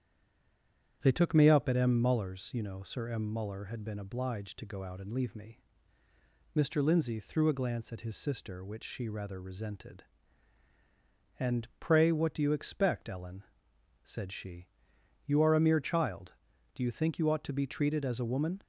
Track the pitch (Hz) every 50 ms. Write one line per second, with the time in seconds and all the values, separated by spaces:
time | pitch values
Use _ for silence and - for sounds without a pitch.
0 | _ _ _ _ _ _ _ _ _ _ _ _ _ _ _ _ _ _ _ _
1 | - 135 127 - 175 - - 156 151 151 156 143 - 139 127 127 123 123 123 120
2 | 120 123 127 117 98 92 95 95 - - - 117 107 98 95 95 95 - - 131
3 | 117 120 117 110 110 107 107 113 110 101 98 98 101 95 113 113 104 107 104 101
4 | 98 98 120 123 127 127 117 104 101 - - - 113 98 107 98 95 92 92 95
5 | 98 101 113 131 127 110 - 110 98 110 110 _ _ _ _ _ _ _ _ _
6 | _ _ _ _ _ _ _ _ _ _ _ 151 143 - - 151 139 151 175 175
7 | 135 120 113 110 - - - 160 156 156 139 131 127 123 120 117 113 - 117 110
8 | - 113 107 - - 147 135 - - - 92 92 95 98 107 113 - - - -
9 | 120 110 104 107 101 98 98 95 92 92 92 95 110 107 104 - - - - 95
10 | - _ _ _ _ _ _ _ _ _ _ _ _ _ _ _ _ _ _ _
11 | _ _ _ _ _ _ _ _ 135 123 120 120 117 - _ _ - - 165 156
12 | 160 165 165 151 160 160 - - 147 143 151 139 - - - _ 202 180 117 -
13 | _ - 98 90 90 90 92 98 - _ _ _ _ _ _ _ _ _ _ _
14 | _ - - 117 101 90 - - - 95 87 87 87 _ _ _ _ _ _ _
15 | _ _ _ _ _ - 143 147 156 156 156 156 160 160 160 156 139 - - 170
16 | 156 110 90 87 92 - _ _ _ _ _ _ _ _ _ - 123 123 113 -
17 | 160 165 156 - 160 151 151 151 - - 139 135 139 131 - - 147 147 151 151
18 | 135 131 120 113 123 113 123 139 151 165 185 202 -